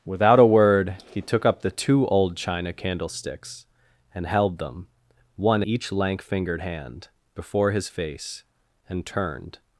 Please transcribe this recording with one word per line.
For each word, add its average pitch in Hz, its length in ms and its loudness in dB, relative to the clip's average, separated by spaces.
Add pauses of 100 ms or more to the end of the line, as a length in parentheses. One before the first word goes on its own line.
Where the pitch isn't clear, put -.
Without 104 360 4
a 123 60 10
word 104 500 6 (160)
he 98 100 -8
took - 240 -2
up - 160 2
the 95 80 -2
two 139 380 0
old 95 280 0
china 87 380 -6
candlesticks, - 920 -8 (500)
and 90 100 -6
held 101 320 0
them, 80 300 -10 (480)
one 104 260 2
each 113 300 -4
lank 95 300 -2
fingered 90 380 -4
hand, 80 460 -10 (300)
before 101 340 -2
his 101 180 -2
face, - 540 -10 (460)
and 90 180 -8
turned. 85 520 -8 (220)